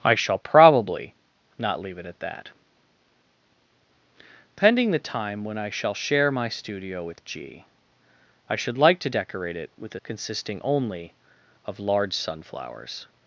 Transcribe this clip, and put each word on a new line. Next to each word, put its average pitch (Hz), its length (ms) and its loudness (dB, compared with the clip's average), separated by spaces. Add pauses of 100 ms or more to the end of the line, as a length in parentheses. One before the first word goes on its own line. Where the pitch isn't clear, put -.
I 117 120 6
shall 98 220 -2
probably 127 760 6 (460)
not 98 220 -2
leave 95 160 -10
it 87 80 -12
at 87 140 -14
that. - 300 -10 (2000)
Pending 233 360 4
the 160 80 2
time 104 440 -6
when 107 140 -6
I 104 120 -4
shall 104 240 -4
share 143 380 2
my 120 180 -2
studio 95 540 -8
with 85 220 -10
G., - 400 -14 (840)
I 107 60 0
should 120 220 -6
like 165 220 6
to 143 100 -6
decorate 92 500 -4
it 80 220 -8
with 107 160 -12
a 104 80 -10
consisting - 600 -8
only 110 500 -2 (520)
of 101 140 -8
large 101 340 0
sunflowers. 64 920 -10 (180)